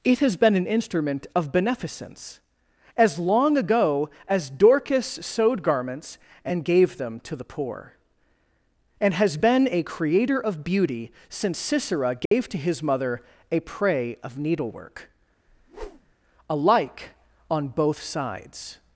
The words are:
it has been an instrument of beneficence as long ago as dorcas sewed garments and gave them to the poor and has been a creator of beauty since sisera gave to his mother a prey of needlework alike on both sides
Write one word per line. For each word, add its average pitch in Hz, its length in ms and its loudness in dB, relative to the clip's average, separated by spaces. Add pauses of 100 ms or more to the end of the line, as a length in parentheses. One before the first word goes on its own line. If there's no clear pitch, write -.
it 247 160 4
has 254 160 2
been 214 200 6
an 180 100 2
instrument 160 680 -2
of 156 160 0
beneficence - 880 -4 (580)
as 185 220 4
long 233 360 2
ago 175 540 2 (180)
as 180 220 -2
dorcas 247 720 4
sewed 226 400 0
garments 135 560 -2 (260)
and 170 220 -2
gave 180 320 4
them 117 240 -6
to - 140 -10
the 123 80 -12
poor 113 500 -8 (1040)
and 202 140 2
has 160 240 2
been 254 340 4
a 175 120 0
creator 208 580 0
of 180 240 -4
beauty 147 480 -2 (160)
since 185 300 -4
sisera 143 560 -2
gave 220 340 -4
to 202 100 -6
his 143 240 -4
mother 131 400 -2 (300)
a 165 80 0
prey 143 640 -2
of 127 160 -12
needlework 143 720 -6 (1400)
alike 156 600 0 (420)
on 151 160 -2
both 151 340 -2
sides - 800 -10 (160)